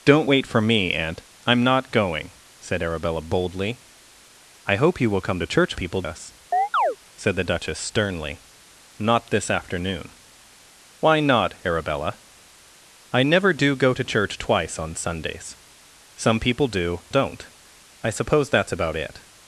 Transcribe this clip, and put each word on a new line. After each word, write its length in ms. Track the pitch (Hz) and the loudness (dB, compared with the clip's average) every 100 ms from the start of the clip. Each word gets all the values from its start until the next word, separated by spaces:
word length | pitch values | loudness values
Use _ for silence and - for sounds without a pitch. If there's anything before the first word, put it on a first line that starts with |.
"Don't 260 | - 147 143 | 8 6 6
wait 200 | 139 - | 2 2
for 140 | 117 | 0
me, 320 | 107 113 90 | 4 2 2
aunt; 300 | 78 80 90 - - | -2 -4 -6 -14 -6
I'm 200 | - 123 | 0 4
not 260 | 123 131 131 | 4 2 2
going," 400 | 117 98 78 - - - - | 0 0 -2 -8 -18 -20 -20
said 220 | - 92 | -6 -4
Arabella 380 | 82 82 85 82 | -2 -2 -4 -4
boldly. 600 | 80 92 90 92 101 127 - - - - - - - - | -2 -2 -2 -4 -6 -6 -16 -20 -20 -20 -20 -20 -20 -10
"I 120 | - 101 | -2 2
hope 240 | 156 - | 2 2
you 100 | 120 | 0
will 100 | 98 | 0
come 200 | - 90 | -2 -4
to 60 | 85 | 0
church 300 | - 175 - | 2 0 -2
people 260 | 90 95 | -4 -4
us," 320 | 78 78 - - - 719 807 1077 719 440 - | -6 -10 -18 -20 -4 -2 0 0 -2 -4 -16
said 200 | - 214 | -4 -2
the 80 | 90 | -2
Duchess 340 | 87 85 - 78 | -2 -4 -4 -8
sternly. 640 | - 117 104 87 76 76 - - - - - - | -4 -2 -2 -4 -8 -12 -18 -20 -20 -20 -20 -4
"Not 320 | 107 117 - | 0 0 2
this 220 | 107 - | -2 0
afternoon." 600 | 92 - 90 92 90 - - - - - - - - - - | -4 -2 -6 -4 -6 -10 -20 -20 -20 -20 -20 -20 -20 -20 0
"Why 180 | 156 156 | 2 4
not, 340 | 147 120 87 - | 4 2 2 -2
Arabella?" 540 | 92 82 78 73 78 - - - - - - - - - - | -2 -2 -2 -4 -6 -8 -20 -20 -20 -20 -20 -20 -20 -20 -2
"I 80 | 123 | 0
never 320 | 139 175 196 | 4 4 2
do 220 | 143 143 | 2 0
go 180 | 131 131 | 4 2
to 100 | 127 | 2
church 360 | 127 113 98 - | -2 -2 -2 -4
twice 400 | - 104 82 - | 0 0 0 -6
on 160 | 80 | -8
Sundays. 600 | 82 - 82 76 - - - - - - - - | -6 -6 -6 -8 -12 -16 -20 -20 -20 -20 -20 -20
Some 240 | - 117 110 | -2 0 2
people 280 | 123 120 139 | 0 0 0
do, 360 | 98 85 87 - | 0 -2 -4 -2
don't. 400 | 135 110 - - - - - - - | -2 -2 -6 -18 -20 -20 -20 -20 -6
I 80 | 117 | -6
suppose 400 | - 123 156 135 | -4 0 0 4
that's 220 | 107 - | 2 0
about 240 | 87 82 80 | -2 -2 -2
it." 260 | 71 - - - | -8 -12 -20 -20